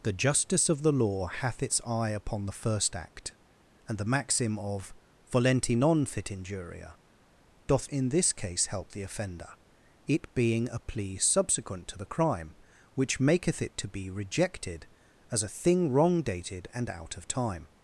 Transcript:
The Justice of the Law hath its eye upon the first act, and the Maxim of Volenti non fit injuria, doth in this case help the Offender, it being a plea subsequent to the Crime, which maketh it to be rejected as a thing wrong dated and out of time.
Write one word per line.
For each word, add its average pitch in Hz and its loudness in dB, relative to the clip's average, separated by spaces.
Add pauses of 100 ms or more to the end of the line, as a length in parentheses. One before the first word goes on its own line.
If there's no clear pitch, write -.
The 107 0
Justice 139 2
of 147 2
the 156 6
Law 101 2
hath - -4
its - 0
eye 113 0
upon 104 -4
the 98 -8
first 107 0
act, - -12 (520)
and 110 -4
the 104 0
Maxim 123 0
of 101 -6 (360)
Volenti 123 4
non 147 6
fit - -6
injuria, 90 -10 (720)
doth 135 4
in 131 0
this 175 4
case - -2
help 92 -6
the 104 -8
Offender, 92 -8 (560)
it 139 2 (120)
being 117 2
a 123 -6
plea 95 -6
subsequent - 0
to - -14
the 101 -10
Crime, 101 0 (380)
which - 0
maketh 151 2
it - -6
to - -6
be 95 -8
rejected 98 -4 (460)
as 107 0
a 101 -6
thing 175 2
wrong 165 4
dated 90 -6
and 120 -4
out 87 -10
of 92 -14
time. 107 -4 (140)